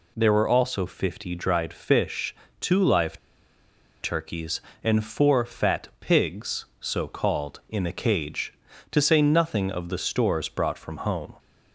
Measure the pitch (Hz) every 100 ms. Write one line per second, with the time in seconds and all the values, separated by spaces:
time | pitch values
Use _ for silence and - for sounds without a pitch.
0 | _ - 110 107 107 123 120 - 90 -
1 | 95 - 90 87 - 85 82 - - 135
2 | 87 - - - - _ - 190 175 90
3 | 82 - _ _ _ _ _ _ _ _
4 | - 82 - 85 80 - - - 113 110
5 | 107 - 147 131 113 - 101 85 - _
6 | - 170 85 95 - - - _ - 95
7 | 76 - 104 80 73 - _ 107 87 -
8 | 120 95 73 - - _ _ - - 151
9 | - 156 147 160 160 110 95 90 87 87
10 | - - 110 82 - - 80 76 - 80
11 | 107 90 76 - _ _ _